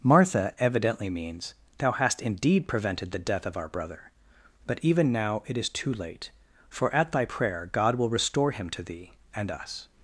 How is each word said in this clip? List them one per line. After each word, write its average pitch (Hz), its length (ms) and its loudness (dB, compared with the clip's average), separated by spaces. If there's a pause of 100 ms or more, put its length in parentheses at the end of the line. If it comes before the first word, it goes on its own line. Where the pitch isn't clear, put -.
Martha 131 540 6
evidently 113 540 0
means, 85 420 -8 (240)
Thou 131 140 2
hast - 320 0
indeed 135 440 2
prevented 101 440 -2
the 98 80 -4
death 92 260 -2
of 95 100 -6
our 82 120 -6
brother, 82 440 -8 (540)
but 120 160 -4
even 165 300 4
now 107 340 -2
it 123 140 -4
is 110 100 -4
too - 240 -4
late, 87 380 -8 (380)
for - 240 -2
at 156 180 2
thy 131 140 2
prayer 90 500 -2
God 110 220 4
will 120 120 2
restore 135 440 0
him 92 180 -6
to - 120 -8
thee 87 300 -12 (240)
and 101 160 -4
us. - 380 -12 (140)